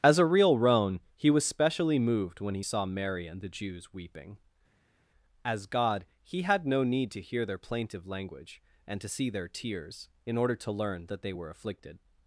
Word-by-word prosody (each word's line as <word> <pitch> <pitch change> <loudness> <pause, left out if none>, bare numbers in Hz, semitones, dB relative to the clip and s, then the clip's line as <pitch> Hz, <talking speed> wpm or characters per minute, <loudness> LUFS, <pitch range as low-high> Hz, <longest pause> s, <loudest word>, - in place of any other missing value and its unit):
As 145 +2 +10
a 175 - +8
real 185 -2 +7
roan, 110 -6 +5 0.2
He 150 - +4
was 150 0 +6
specially 155 -1 +3
moved 110 -8 0
when 100 -1 -3
He 95 - -5
saw 100 0 -1
Mary 95 -2 -4
and 90 +3 -12
the 100 - -9
Jews 95 -2 -10
weeping. 95 +2 -14 1.1
As 110 -4 -3
God, 110 -4 +1 0.2
He 180 +1 -5
had 195 -5 +3
no 135 0 +3
need 125 -2 +1
to 100 - -9
hear 115 +5 -3
their 95 - -5
plaintive 110 -2 -7
language, 95 -1 -10 0.3
and 100 -1 -7
to 105 - -9
see 130 +1 -2
their 95 -5 -6
tears, 65 - -8 0.2
in 115 - -2
order 120 0 +2
to 110 - -7
learn 100 -5 -4
that 100 +2 -9
they 100 - -5
were 85 -3 -9
afflicted. - - -11
105 Hz, 195 wpm, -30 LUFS, 95-125 Hz, 1.1 s, As